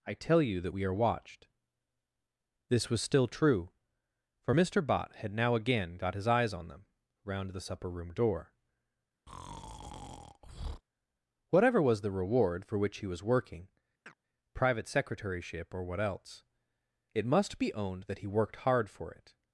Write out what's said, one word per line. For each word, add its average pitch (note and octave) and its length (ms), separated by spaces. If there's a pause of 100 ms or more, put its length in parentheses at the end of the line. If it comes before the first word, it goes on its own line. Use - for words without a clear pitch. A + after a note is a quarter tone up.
I G#2 120
tell E3 260
you G2+ 200
that E2+ 120
we F#2+ 140
are F#2+ 80
watched." - 540 (1200)
This A#2+ 200
was A2+ 120
still C3 260
true, A2 420 (720)
for B2 120
Mister F3+ 280
Bott G#2 360
had G2+ 180
now A#2+ 220
again G#2+ 420
got F#2 160
his G2+ 140
eyes A#2 260
on E2+ 140
them, E2+ 180 (380)
round G2 260
the F2+ 120
supper - 260
room F2 240
door. G2 400 (3000)
Whatever A3+ 320
was A#2 200
the G#2 100
reward F#2+ 520
for - 140
which G2+ 220
he G#2 80
was F2 160
working, G2+ 440 (840)
private B2 340
secretaryship F2+ 840
or F#2 120
what F2+ 160
else, - 420 (720)
it G#2+ 120
must D#3 340
be B3 140
owned F#2+ 300
that - 160
he G#2+ 80
worked G#2 300
hard B2+ 320
for - 240
it. - 220 (200)